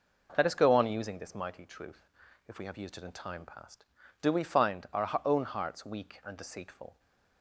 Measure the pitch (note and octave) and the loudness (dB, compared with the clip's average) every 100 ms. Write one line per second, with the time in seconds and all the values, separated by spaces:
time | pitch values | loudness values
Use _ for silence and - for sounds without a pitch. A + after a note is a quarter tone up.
0 | _ _ _ - D#3+ - C#3+ B2 A2+ A2 | _ _ _ 2 2 6 8 8 6 0
1 | A2 F#2 F2 G2+ F2+ - F2 - D2+ - | -4 -8 -10 -6 -8 -8 -18 -14 -14 -14
2 | _ _ - _ - - G2 F#2+ F#2+ - | _ _ -20 _ -18 -10 -10 -8 -10 -10
3 | F2+ - G2 F2 E2 - - - _ _ | -14 -12 -10 -10 -12 -16 -18 -20 _ _
4 | - _ D3 E3+ E3 C#3 A2 F#2 - G#2 | -20 _ 2 2 4 4 4 2 -4 -2
5 | G#2 D3 C#3+ C#3+ B2+ A2 G2 - G#2 G#2+ | 0 0 2 2 2 -4 -6 -6 -10 -10
6 | F#2 - G2 F#2+ - - F2 - - _ | -10 -14 -14 -12 -12 -12 -14 -16 -18 _
7 | _ _ _ _ | _ _ _ _